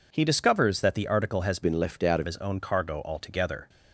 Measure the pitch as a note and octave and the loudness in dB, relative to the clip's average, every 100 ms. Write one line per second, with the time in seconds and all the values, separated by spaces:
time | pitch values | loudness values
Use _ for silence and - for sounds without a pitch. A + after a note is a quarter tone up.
0 | _ - D#3 D3+ A#3+ G#3+ A2+ F#2+ G2 G#2+ | _ 0 2 4 2 4 2 4 2 2
1 | G2+ G#2+ G2+ G2+ F#2+ F2+ F2 E2 E2+ - | 0 0 0 -2 -2 0 0 0 -2 0
2 | F2 E2 D#2 E2 G2+ G2 - F#2+ E2+ D2+ | 2 2 0 -6 -4 -6 -2 -2 0 -6
3 | D#2 D#2 - F#2 F2+ C#2+ - _ _ | -6 -8 -6 -2 -2 -4 -12 _ _